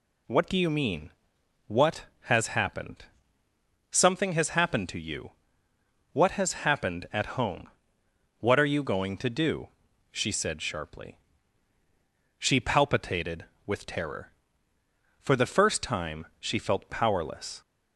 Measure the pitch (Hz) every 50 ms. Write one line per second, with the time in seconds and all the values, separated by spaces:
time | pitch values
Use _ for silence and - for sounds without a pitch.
0 | _ _ _ _ _ - 113 147 175 - - 185 180 165 151 151 143 110 87 76
1 | 76 78 _ _ _ _ _ _ _ _ _ _ _ - 104 117 147 156 - -
2 | - _ _ _ _ - 123 113 113 - - 117 101 87 _ - - - 127 -
3 | - _ _ _ _ _ _ _ _ _ _ _ _ _ _ _ _ _ - -
4 | - 180 190 - 202 190 165 160 156 - - - 226 - - 117 95 - - 87
5 | 80 80 73 65 - - _ _ _ _ _ _ _ _ _ _ _ _ _ _
6 | _ _ _ 135 175 196 - - 190 170 - - - 156 143 - - 95 87 87
7 | 87 - - 107 104 - - - 123 101 82 - - - _ _ _ _ _ _
8 | _ _ _ _ _ _ _ _ - 113 127 135 147 147 143 147 139 123 104 95
9 | 95 98 98 - - 123 117 147 160 147 92 71 - - _ _ _ _ _ _
10 | _ _ - - - 110 95 - - 87 80 78 - - - 78 73 - - 50
11 | - 50 - _ _ _ _ _ _ _ _ _ _ _ _ _ _ _ _ _
12 | _ _ _ _ _ _ _ _ - - 143 127 - - - 147 143 - - 117
13 | - - 98 85 82 85 85 85 - _ _ _ _ - 101 - - - - -
14 | 85 73 62 - - - _ _ _ _ _ _ _ _ _ _ _ _ _ _
15 | _ _ _ _ _ - 139 120 123 - - - 202 214 - - - - 123 90
16 | 85 80 78 78 - - _ _ - - - 104 - - 101 95 - _ - -
17 | 117 113 101 90 80 65 - - - - - - _ _ _ _ _ _ _